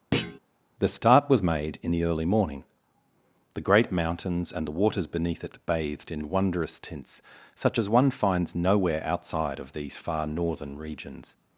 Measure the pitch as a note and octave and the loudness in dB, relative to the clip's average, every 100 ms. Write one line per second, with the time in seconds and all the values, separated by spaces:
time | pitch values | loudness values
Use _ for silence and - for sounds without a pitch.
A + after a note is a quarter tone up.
0 | _ - - - _ _ _ _ G2 - | _ 0 0 -12 _ _ _ _ 0 4
1 | A#2 C3 C#3+ B2+ F2+ D#2 D#2 - G2 E2+ | 6 6 6 2 4 0 -2 -4 -2 0
2 | E2+ D#2+ E2 A2 F2 C#2+ - _ _ _ | 2 0 2 2 2 -4 -14 _ _ _
3 | _ _ _ _ _ G2+ E2 G#2 G#2+ F2 | _ _ _ _ _ -8 4 4 6 0
4 | E2 F2 F#2+ F2 F2 E2+ D2+ D#2 G#2+ - | 0 -2 -2 -2 -2 -4 -4 0 0 0
5 | D#2 E2+ E2+ D#2+ E2+ - - E2 D#2 D2 | -4 -2 -2 -2 -8 -8 -2 -2 -2 -6
6 | - D#2 D2+ F#2+ F#2+ F2 D#2 - - D#2 | -8 -8 -2 0 2 0 -4 -6 -10 -12
7 | - - - - - - B2 B2 G2+ A#2 | -12 -18 -18 -20 -20 -2 0 2 2 4
8 | C#3 - G2+ F2+ F2 F2 F2+ G#2 F2+ D#2 | 4 2 2 2 0 0 2 2 2 0
9 | D#2 F2 - E2 D2+ C#2 C2+ D2+ D2 - | -2 -4 -2 -2 -2 -4 -10 -8 -10 -8
10 | - D#2+ D2+ D#2 E2+ D#2+ D2 C#2+ D#2 D2+ | -6 -4 -2 -2 -2 -2 -8 -10 -10 -10
11 | D2+ C2+ - - _ | -12 -14 -18 -20 _